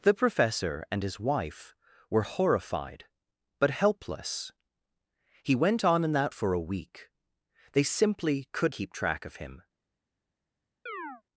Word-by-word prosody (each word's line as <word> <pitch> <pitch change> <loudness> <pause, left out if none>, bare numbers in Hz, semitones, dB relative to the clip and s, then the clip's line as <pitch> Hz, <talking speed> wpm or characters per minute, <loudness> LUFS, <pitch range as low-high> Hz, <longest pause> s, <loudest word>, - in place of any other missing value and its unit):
The 200 +1 +8
professor 115 - +1
and 100 0 -2
his 95 -1 -5
wife 130 - -3 0.3
were 110 0 +3
horrified, - - -1 0.5
but 140 - +5
helpless. 205 - -1 0.9
He 140 - +3
went 195 - +3
on 170 -1 +5
in 160 - +1
that 140 0 +1
for 100 -4 -2
a 90 - +1
week. 90 +2 -9 0.6
They 140 +1 +4
simply 150 -5 +1
could 165 -4 0
keep 140 - -8
track - - -2
of - - -13
him. - - -14
140 Hz, 125 wpm, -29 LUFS, -, 0.9 s, The